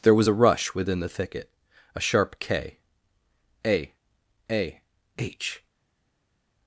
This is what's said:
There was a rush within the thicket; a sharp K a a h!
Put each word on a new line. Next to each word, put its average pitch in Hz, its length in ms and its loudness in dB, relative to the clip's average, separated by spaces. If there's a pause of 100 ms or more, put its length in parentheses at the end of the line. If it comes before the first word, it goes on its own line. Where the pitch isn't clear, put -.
There 110 120 8
was 107 140 4
a 107 60 2
rush 107 420 2
within 92 260 -4
the 85 80 -6
thicket; - 400 -10 (440)
a - 60 -12
sharp - 400 0
K - 380 -6 (880)
a 90 260 -2 (560)
a 98 320 -6 (360)
h! - 440 -10 (1080)